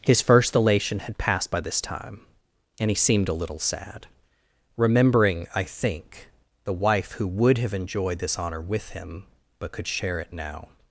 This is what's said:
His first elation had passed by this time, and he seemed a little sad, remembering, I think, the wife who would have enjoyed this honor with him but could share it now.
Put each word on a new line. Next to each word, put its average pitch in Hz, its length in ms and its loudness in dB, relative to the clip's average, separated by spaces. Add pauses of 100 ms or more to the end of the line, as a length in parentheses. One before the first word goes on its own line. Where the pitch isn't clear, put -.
His 127 180 4
first 123 340 6
elation 107 440 2
had - 180 -10
passed - 340 -2
by 85 100 -2
this - 180 -6
time, - 420 -10 (580)
and 110 100 0
he 104 60 0
seemed 101 340 2
a 82 40 -2
little 80 260 -6
sad, - 480 -8 (680)
remembering, 113 800 4
I 98 100 0
think, - 680 -6 (320)
the 101 100 -4
wife 98 400 0
who 104 140 -2
would 117 320 4
have 117 140 -2
enjoyed 92 480 -4
this 90 200 -4
honor 82 220 -6
with 98 300 -6
him 85 340 -12 (340)
but 85 140 -8
could - 140 -8
share 87 320 -4
it - 140 -10
now. 76 380 -10 (220)